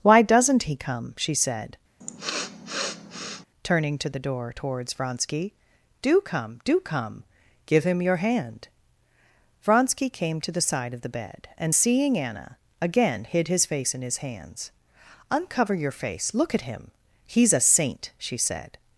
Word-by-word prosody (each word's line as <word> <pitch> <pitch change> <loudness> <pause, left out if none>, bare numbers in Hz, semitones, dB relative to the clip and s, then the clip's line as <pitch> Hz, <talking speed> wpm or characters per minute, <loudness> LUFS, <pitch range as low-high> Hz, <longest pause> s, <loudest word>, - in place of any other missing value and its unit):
Why 220 +2 +10
doesn't 240 +3 +6
he 150 -2 -4
come?" 130 -3 -8
she 155 - -2
said, 115 -5 0 1.8
turning 150 -5 0
to 155 - -4
the 135 -1 -8
door 125 -3 -6
towards 125 -3 -6
Vronsky. 130 - -4 0.5
"Do 330 +9 +4
come, 115 - -7
do 310 +7 +3
come! 380 - -7 0.4
Give 155 0 +4
him 180 0 0
your 185 +1 +1
hand." 175 - -3 1.0
Vronsky 255 +5 +3
came 165 -9 -5
to 180 - -4
the 175 0 -3
side 125 -4 0
of 120 - -12
the - - -7
bed, 120 -2 -11
and 160 -1 -1
seeing 250 - +4
Anna, 125 0 -8 0.2
again 205 +7 +1
hid 170 -1 -1
his 180 -1 +4
face 135 -5 -2
in 130 - -10
his 125 0 -3
hands. 125 -8 -11 0.6
"Uncover 255 - 0
your 145 -7 -3
face, - - -5
look 310 +8 0
at - - -2
him! - - -12 0.3
He's 235 0 +5
a - - +2
saint," - - +5
she - - -7
said. - - -2
160 Hz, 155 wpm, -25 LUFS, -, 1.8 s, Why